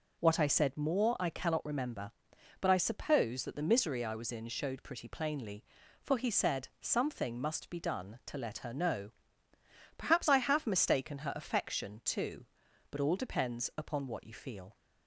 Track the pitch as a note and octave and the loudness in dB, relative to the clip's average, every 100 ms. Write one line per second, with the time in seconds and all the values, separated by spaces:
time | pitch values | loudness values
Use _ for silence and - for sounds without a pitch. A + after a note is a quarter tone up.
0 | _ _ E3 D#3+ D3 - C#3+ D3+ D3+ F#3 | _ _ 4 6 2 4 2 2 0 2
1 | A3 - F3 - F3 D#3+ - D3 B2+ G#2 | 2 2 -2 0 0 0 -2 -2 -2 -4
2 | G2+ _ _ - - - F#3+ F#3 - G3+ | -8 _ _ -20 -20 -2 2 4 2 -4
3 | - D4+ A#2 C3 - C#3+ D#3 A#3+ E3+ B2+ | 4 4 4 0 -4 -2 4 4 4 -2
4 | A2+ A2 A#2+ A#2 A2+ - C#3 C3+ - D#3+ | -2 -4 -4 -6 -6 -4 -4 -4 -8 -10
5 | - - D#3 D3+ G#2+ G#2 _ - - _ | -10 -4 -2 -2 -4 -8 _ -20 -20 _
6 | - B3 B3 - E3+ C3+ - _ - A#3 | -2 0 2 2 2 0 -4 _ -2 2
7 | D4 - C3 A#2+ D3 - - E3+ E3+ A2+ | 2 0 -4 0 -2 -4 -6 -4 -2 -4
8 | F#2+ A#2+ - C#3+ A#2 - B2 B2+ F3 A2+ | -6 -12 -8 -6 -6 -6 -6 0 0 0
9 | G2+ _ _ _ _ _ _ - - - | -4 _ _ _ _ _ _ -20 -20 -12
10 | - F4 - C4+ B3 C#4 - F#3+ - C#3 | 2 4 6 4 6 2 2 0 4 2
11 | - C#3+ D3 D3 - G#3+ - - G2+ G3+ | 2 -4 -4 -4 0 0 0 -6 -6 -6
12 | - - C3+ D#2+ A#2+ _ _ _ _ C#3 | -4 -2 -2 -4 -14 _ _ _ _ 0
13 | C#3 F#3+ B3 E3 B2+ A#2+ - - - D3 | 2 2 0 -2 -2 -2 -6 -6 -4 -4
14 | C3+ G#2+ - G#2 - G#2 F#2 - _ _ | -2 -6 -8 -10 -8 -8 -10 -16 _ _